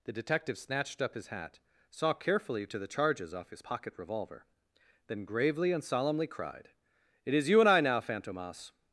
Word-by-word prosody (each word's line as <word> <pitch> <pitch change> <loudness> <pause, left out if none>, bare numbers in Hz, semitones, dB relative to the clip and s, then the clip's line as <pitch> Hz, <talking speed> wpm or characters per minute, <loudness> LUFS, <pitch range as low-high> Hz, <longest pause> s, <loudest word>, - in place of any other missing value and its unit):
The 120 - -7
detective 155 +8 -2
snatched 135 0 -4
up - - -1
his - - -10
hat, - - -10 0.3
saw 160 0 +1
carefully 170 - -1
to 110 - -7
the 100 - -8
charges 145 - 0
off 90 -1 -10
his - - -15
pocket - - -8
revolver, 105 -3 -8 0.6
then 105 -3 -7
gravely 155 - +1
and 160 -4 -2
solemnly 150 +5 0
cried: - - -10 0.5
"It 135 - 0
is 150 +1 +3
you 220 +3 +10
and 215 - +9
I 185 -4 +9
now, 125 -5 +3
Fantômas!" 95 -6 -8
140 Hz, 180 wpm, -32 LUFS, 105-160 Hz, 0.6 s, you